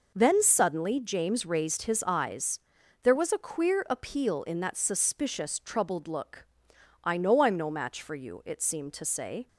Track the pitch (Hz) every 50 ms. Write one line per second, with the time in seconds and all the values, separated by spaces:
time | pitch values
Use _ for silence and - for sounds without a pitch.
0 | _ _ _ 190 220 269 370 415 415 - - - 202 170 143 160 160 196 240 285
1 | 240 208 196 185 165 180 226 240 - 165 170 160 156 160 - - - - 220 214
2 | - - 180 160 139 113 92 120 - - - - _ _ _ _ _ _ _ _
3 | _ 247 254 277 339 - 427 381 - - - - 330 349 381 392 - - - -
4 | - - - 285 277 220 165 143 - - 170 170 185 180 - - - - 202 -
5 | - - - - 294 254 - - 156 151 - - _ - - 233 202 165 185 170
6 | 147 165 160 147 - _ - - - _ _ _ _ _ _ _ - _ _ _
7 | - 170 175 175 180 190 233 285 294 240 196 170 156 156 151 151 127 127 - -
8 | - - 156 143 131 117 85 - - - 160 _ - - 165 156 143 143 - -
9 | 160 - - - 127 92 113 208 247 _ _